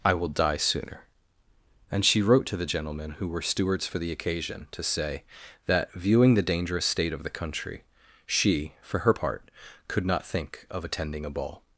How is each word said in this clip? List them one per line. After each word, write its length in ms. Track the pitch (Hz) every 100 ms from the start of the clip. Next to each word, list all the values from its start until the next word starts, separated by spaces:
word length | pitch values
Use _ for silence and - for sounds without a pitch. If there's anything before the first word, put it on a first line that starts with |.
I 100 | 98
will 140 | 90 85
die 300 | 73 78 76
sooner!" 480 | - - - - - _ _ _ _ _ _ _ _
And 140 | 101
she 160 | - 110
wrote 240 | 101 131 -
to 100 | 92
the 80 |
gentlemen 460 | 85 82 78 76 78 78
who 80 | 90
were 140 | 82
stewards 440 | - - 92 95
for 140 | - 87
the 120 | 85
occasion 560 | 76 87 82 82 - -
to 100 | -
say, 420 | 78 - 76 69 _ - - - -
that 260 | 90 -
viewing 400 | 90 92 113 127
the 80 | 107
dangerous 440 | 90 85 87 87
state 280 | - - 82
of 100 | 78
the 60 | 73
country, 540 | - 80 - - - _ _ _ _
she, 480 | - - 104 78 78 -
for 180 | - 95
her 140 | 117
part, 400 | - 73 52 - - - - -
could 200 | - 90
not 200 | 90 -
think 400 | 92 76 - -
of 140 | 92
attending 400 | 82 - 78 76
a 60 | 73
ball. 320 | 71 69 - _